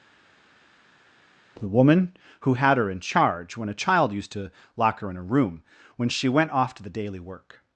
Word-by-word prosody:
The -, -, -7 dB
woman 155 Hz, -, +5 dB, 0.3 s
who 130 Hz, -, +2 dB
had 135 Hz, +1 st, +4 dB
her 110 Hz, -5 st, 0 dB
in 95 Hz, -, -9 dB
charge 85 Hz, +1 st, 0 dB
when 110 Hz, -2 st, -7 dB
a -, -, -6 dB
child 160 Hz, -, +2 dB
used 100 Hz, 0 st, -8 dB
to 100 Hz, -3 st, -10 dB, 0.3 s
lock 110 Hz, -1 st, +1 dB
her 105 Hz, -, -8 dB
in 90 Hz, -, -11 dB
a 90 Hz, -, -12 dB
room 95 Hz, -, -1 dB, 0.3 s
when 120 Hz, -1 st, -2 dB
she 130 Hz, +1 st, 0 dB
went 155 Hz, +4 st, +2 dB
off 130 Hz, -1 st, 0 dB
to 100 Hz, -, -19 dB
the 105 Hz, -, -13 dB
daily 105 Hz, -4 st, -8 dB
work. 90 Hz, +1 st, -18 dB
110 Hz, 195 wpm, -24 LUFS, 95-135 Hz, 0.3 s, woman